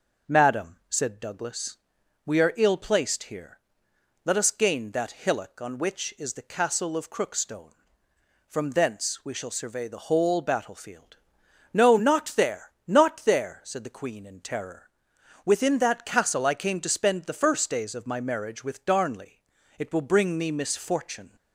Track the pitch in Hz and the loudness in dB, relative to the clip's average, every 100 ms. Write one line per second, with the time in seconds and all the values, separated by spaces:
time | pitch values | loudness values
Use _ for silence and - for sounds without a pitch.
0 | _ _ - 151 143 117 85 - _ - | _ _ 2 6 6 4 -10 -20 _ -2
1 | 127 104 110 101 117 - - - _ _ | -2 -6 -14 -10 -12 -10 -12 -14 _ _
2 | _ _ - 156 165 226 214 185 - 208 | _ _ -2 2 2 4 2 2 2 0
3 | 131 - - 101 80 - _ _ _ _ | 2 -6 -8 -14 -16 -20 _ _ _ _
4 | _ _ 160 190 202 - 208 139 110 123 | _ _ -2 2 2 2 2 2 -4 -6
5 | 117 - 185 131 95 - 123 127 175 - | -6 -4 -2 -2 -4 -10 -10 -4 -6 -4
6 | - - 143 - - - 170 - 175 160 | -10 -8 -10 -10 -12 -4 -2 -2 -2 -4
7 | - - 196 - - 101 80 _ _ _ | -6 -6 -4 -4 -6 -10 -16 _ _ _
8 | _ _ _ _ _ 156 147 131 156 104 | _ _ _ _ _ -4 0 2 2 0
9 | - - 139 123 127 - 123 123 117 107 | -6 -6 -10 -10 -8 -8 -8 -8 -10 -12
10 | - 160 170 175 147 123 - 101 - 85 | 2 4 4 2 0 -2 -4 -18 -18 -20
11 | _ - _ _ _ _ _ 190 247 226 | _ -20 _ _ _ _ _ 4 6 6
12 | 240 302 - - 143 95 - _ - 233 | 4 2 0 0 0 -2 -16 _ 2 4
13 | 311 311 - 160 98 - - 131 113 - | 4 2 2 2 0 -14 -14 -12 -12 -10
14 | 135 107 98 95 - 113 92 - _ _ | -10 -10 -16 -18 -8 -6 -6 -14 _ _
15 | _ _ _ - - 202 269 269 240 233 | _ _ _ -8 0 2 4 2 2 0
16 | - 247 208 135 131 143 196 185 170 - | 0 0 0 0 0 0 -4 -4 -4 0
17 | 202 185 160 - 302 294 - 127 107 120 | 2 0 -6 2 2 2 -2 -2 -4 -8
18 | 117 123 123 117 107 113 135 - - 190 | -6 -6 -4 -4 -6 -8 -10 -6 0 2
19 | 175 101 - _ _ _ _ _ - 165 | 2 -4 -14 _ _ _ _ _ -4 -4
20 | 135 196 190 165 165 147 139 - - 175 | 2 2 2 -2 -2 -4 -4 -6 -4 -4
21 | - - 90 _ _ | -4 -16 -16 _ _